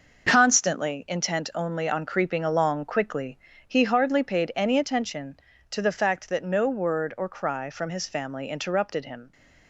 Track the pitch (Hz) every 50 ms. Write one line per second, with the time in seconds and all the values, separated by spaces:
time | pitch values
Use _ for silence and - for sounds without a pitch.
0 | _ - - _ _ - - 247 247 247 247 - - 185 151 - 151 151 143 139
1 | - - 175 175 165 170 170 160 156 160 - 170 170 170 165 165 160 160 151 156
2 | 160 - - 185 185 180 175 165 160 160 156 165 160 156 147 147 147 - - 226
3 | 214 - - 143 135 131 131 _ - - - - _ _ - 254 254 208 233 247
4 | 262 269 269 285 269 - 196 175 170 160 - - 202 226 247 277 294 - 262 240
5 | 233 - - 151 139 135 139 - _ _ _ _ _ _ - - 202 214 190 -
6 | 208 196 190 - - - 180 160 - 185 185 202 226 269 262 214 180 170 160 156
7 | 156 156 - - 190 180 - - - 156 139 131 131 143 - - 170 165 170 185
8 | - - - 147 135 131 135 135 139 - 151 147 - 180 175 196 208 - - 156
9 | 131 131 127 120 120 - _ _ _ _ _ _ _